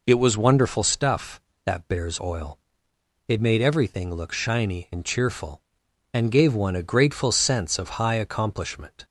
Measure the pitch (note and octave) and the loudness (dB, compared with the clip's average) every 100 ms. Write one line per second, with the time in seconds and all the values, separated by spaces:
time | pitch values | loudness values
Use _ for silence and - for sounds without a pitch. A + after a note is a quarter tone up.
0 | - A#2+ B2+ G#2+ A#2 C3+ B2 - G2+ - | 4 4 4 4 4 4 4 0 -2 0
1 | C#3+ A2 - - _ _ - F2+ - F2+ | 0 -2 -6 -18 _ _ -6 -6 -4 -4
2 | E2+ E2 F2+ E2 D2+ - _ _ _ _ | -4 -6 -6 -6 -8 -14 _ _ _ _
3 | _ _ - A2+ A2+ A2+ C3 D#3 A2+ F#2+ | _ _ -4 0 2 4 2 2 0 -2
4 | F2+ E2+ E2 - - A#2 G#2 F2+ - F2 | -6 -6 -6 -6 -2 -2 -2 -4 -8 -8
5 | - - B2 - D#2 D2+ _ _ _ _ | -4 -2 -2 -2 -12 -12 _ _ _ _
6 | _ A#2+ A2+ C3 D#3+ A2+ F#2+ F2+ F2 A#2+ | _ -2 4 6 4 4 0 -2 0 4
7 | D3 - B2+ - - B2+ E2 - F#2+ - | 2 2 -2 0 0 0 -2 -6 -6 -4
8 | A2+ A2+ G#2 - A2 G2 E2+ - D2+ - | -2 -2 -4 -2 -4 -4 -8 -10 -16 -18
9 | - | -20